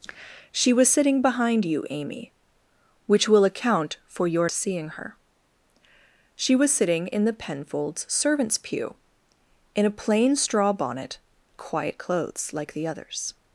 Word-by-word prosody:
"She 255 - +4
was 255 0 +6
sitting 280 -2 +4
behind 240 -4 +2
you, 160 -5 -3
Amy, 190 - -9 0.7
which 205 +2 +4
will 210 -2 +7
account 195 -5 -1
for 180 - -3
your 170 0 +1
seeing 175 -6 -3
her. - - -13 1.2
She 260 - +2
was 285 +2 +4
sitting 175 -8 +1
in 210 +2 -1
the 230 - +2
Penfolds 150 -4 -7
servants' 285 -7 +2
pew, - - -7 0.8
in 210 0 +2
a 210 - +3
plain 225 +6 +2
straw 205 -7 +2
bonnet 200 - -7 0.4
quiet - - -5
clothes 175 -3 -4
like 150 -1 -8
the 155 +2 -5
others." 160 - -7
210 Hz, 135 wpm, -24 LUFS, 170-245 Hz, 1.2 s, will